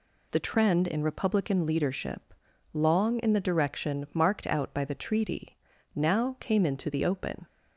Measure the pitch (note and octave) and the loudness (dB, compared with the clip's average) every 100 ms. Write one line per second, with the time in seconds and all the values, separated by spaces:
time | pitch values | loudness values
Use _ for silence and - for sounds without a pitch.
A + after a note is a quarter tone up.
0 | _ _ _ E3 - A3+ A3 F3 F#3 D3+ | _ _ _ -4 0 2 4 2 0 0
1 | D3+ D3+ F#3+ G3+ F#3+ F#3+ D#3 D#3+ C#3+ - | -2 -2 0 0 0 0 0 0 0 -2
2 | - - _ - _ _ _ D3+ D#3 E3+ | -8 -8 _ -20 _ _ _ 0 2 4
3 | A3 A#3+ A3 G#3 F#3 E3+ C#3+ - D3+ C#3+ | 2 0 2 2 2 2 0 0 -4 -4
4 | C#3+ E3 E3 G#3 - D3+ C3+ C#3+ C#3 C#3 | -4 0 2 0 -2 -2 -2 -4 -4 -6
5 | - G#3+ A3 - - _ _ _ _ C#3+ | -2 -2 0 -4 -8 _ _ _ _ -2
6 | D#3 G#3 B3+ B3+ - G#3+ E3+ C3+ - C#3 | 0 2 0 -6 0 2 2 0 -4 0
7 | E3 F#3+ - - E3+ _ _ | 0 -2 -6 -8 -14 _ _